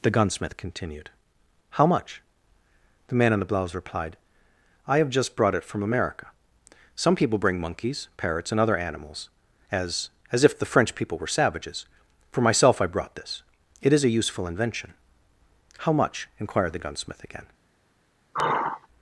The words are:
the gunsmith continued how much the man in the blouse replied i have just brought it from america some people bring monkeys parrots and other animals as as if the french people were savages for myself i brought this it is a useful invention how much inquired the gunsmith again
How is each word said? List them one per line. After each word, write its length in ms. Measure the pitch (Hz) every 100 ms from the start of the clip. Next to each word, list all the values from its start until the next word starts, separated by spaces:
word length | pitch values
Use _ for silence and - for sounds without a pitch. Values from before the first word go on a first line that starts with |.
the 80 | 117
gunsmith 460 | 113 101 - 85 -
continued 540 | 92 - 85 76 - _ _ _ _ _ _
how 140 | - 156
much 360 | 165 - - _ _ _ _ _ _ _ _ _
the 60 | 123
man 180 | 117
in 60 | 107
the 120 | 95
blouse 240 | 98 92 90
replied 400 | - 90 82 - _ _ _ _ _ _ -
i 100 | 143
have 100 | 147
just 260 | 127 120 -
brought 200 | 101 92
it 80 |
from 200 | - 107
america 440 | 101 123 85 - - _ _ _ _ _ _ -
some 220 | 170 185
people 200 | 139 107
bring 220 | 95 90
monkeys 480 | 82 - 117 143 - -
parrots 340 | 90 82 -
and 120 | 110
other 160 | 110 92
animals 500 | 85 76 76 73 - _ _ _ _
as 360 | 98 90 - - _ _
as 140 | 120 143
if 120 | -
the 140 | -
french 240 | 139 110 -
people 220 | 117 82
were 220 | 85 -
savages 460 | 131 80 76 - - _ _ _ _
for 80 | -
myself 400 | 117 110 135 -
i 60 | 92
brought 300 | 92 - -
this 280 | - - _ _ _ _
it 100 | 139
is 140 | 151 131
a 100 | 113
useful 320 | - - 87
invention 460 | 85 117 - 85 _ _ _ _ _ _ _ _ -
how 120 | -
much 380 | 151 98 - - _
inquired 320 | 107 110 87
the 80 | 85
gunsmith 420 | 80 73 - -
again 260 | - - 73 _ _ _ _ _ _ _ _ - - - - - _ _